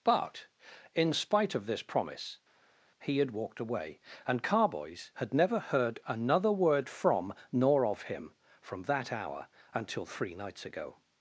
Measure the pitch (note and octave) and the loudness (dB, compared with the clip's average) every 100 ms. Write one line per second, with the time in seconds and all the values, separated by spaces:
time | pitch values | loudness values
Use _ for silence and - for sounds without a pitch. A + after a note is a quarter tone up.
0 | - A#3 D#2+ - - _ - - - - | 4 2 0 -8 -20 _ -20 -20 -4 2
1 | E3 D3 - G#3 G#3+ A#2 G#2 G#2+ - C3 | 2 2 2 2 4 0 -2 -4 0 0
2 | E2 C#2 - - _ _ _ _ _ _ | 0 -6 -12 -14 _ _ _ _ _ _
3 | - C#3 C#3 G#2+ G#2+ - A2+ A2+ D#2 - | -2 0 0 -2 -6 -6 -4 -4 -6 -10
4 | - - - B2 - G#3+ G#3 D2+ D2+ E2+ | -20 -8 -2 -2 2 4 4 0 -8 -12
5 | - - A#2 C#3 F#3 A#3 - C#3 A#2+ A2+ | -16 -8 0 4 4 2 0 0 0 -2
6 | - A2+ A#2+ D3+ G#3+ G3+ F3 C#3+ C3+ - | -6 -2 2 2 2 4 4 4 0 0
7 | F#3 G#2 F#2 - - B2+ C3 C#3+ A#2 G2 | 2 2 0 -10 -2 4 6 6 4 -2
8 | - G2 D#2 _ _ _ - F#2+ F#2 C#3 | -6 -8 -10 _ _ _ -10 -8 -2 -2
9 | B2 A#2 F2+ C#2+ - _ - A2+ A2 - | -2 -6 -4 -8 -12 _ -6 -6 -4 -6
10 | E2+ - G#2 E2+ G2+ - - E2 D2 - | -8 -6 -6 -4 -10 -10 -10 -8 -10 -12
11 | _ _ | _ _